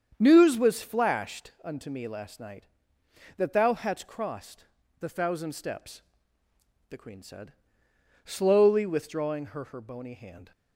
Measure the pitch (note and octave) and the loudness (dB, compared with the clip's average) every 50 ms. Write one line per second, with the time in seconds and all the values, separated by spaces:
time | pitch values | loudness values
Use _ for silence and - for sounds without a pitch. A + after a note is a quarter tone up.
0 | _ _ - _ G#3 C4+ D#4+ E4+ F4 E4 C4 A3+ B3 A3+ - - - - - A3+ | _ _ -2 _ 6 10 10 10 10 8 4 4 2 2 2 0 -12 -6 -2 0
1 | A#3+ G3+ C3+ A2 G3+ - - - _ - _ _ - E3+ D3+ C3+ - D3+ C#3 C3 | 0 0 0 -2 -4 -8 -12 -16 _ -20 _ _ -12 -10 -10 -10 -10 -10 -10 -10
2 | A#2+ A2 A2 G#2 G#2 G2+ - - A#2+ G#2 G2+ - _ _ _ _ _ _ _ _ | -10 -10 -10 -10 -12 -14 -16 -18 -18 -16 -16 -18 _ _ _ _ _ _ _ _
3 | _ _ _ _ - - - - F#3 - - G#3 G#3+ A#3+ A#3 - - A3 F#3 - | _ _ _ _ -20 -20 -6 -6 -6 -2 0 0 2 2 0 -2 -4 -6 -6 -6
4 | - - - - A3 F3+ A#2+ G2 - - - _ _ _ _ _ _ _ _ _ | -12 -18 -10 -10 -8 -8 -8 -12 -16 -20 -20 _ _ _ _ _ _ _ _ _
5 | - D#3 - - F3 F3 F3+ D#3 E3 D#3+ C#3 - - D#3 G#2+ - _ - - - | -14 -12 -6 -4 -4 -4 -4 -6 -8 -10 -10 -10 -10 -10 -10 -10 _ -20 -20 -20
6 | _ _ _ _ _ _ _ _ _ _ _ _ _ _ _ _ _ _ C#3 C3 | _ _ _ _ _ _ _ _ _ _ _ _ _ _ _ _ _ _ -20 -18
7 | _ A#2 G2+ F#2+ F#2+ - F#2 F#2+ G#2+ C3+ _ _ _ _ _ _ _ _ _ _ | _ -18 -18 -18 -20 -18 -18 -18 -18 -18 _ _ _ _ _ _ _ _ _ _
8 | _ _ _ _ _ - - - G3 F#3+ G3+ G3+ G#3 G#3 G#3 G#3+ G#3 F#3+ D#3+ D3+ | _ _ _ _ _ -16 -6 -2 2 4 6 6 6 6 4 2 -2 0 -4 -4
9 | - - - D#3+ D3+ D3+ D3+ D3 C#3+ C#3 - D3+ C3 - - B2+ A2 A2+ B2 B2 | -4 -6 -8 -6 -4 -4 -4 -6 -10 -10 -12 -14 -12 -12 -14 -16 -14 -14 -14 -14
10 | B2+ B2 B2 - A2 F#2+ E2+ F2 F#2 - _ _ _ _ _ | -12 -14 -16 -16 -18 -20 -20 -20 -20 -20 _ _ _ _ _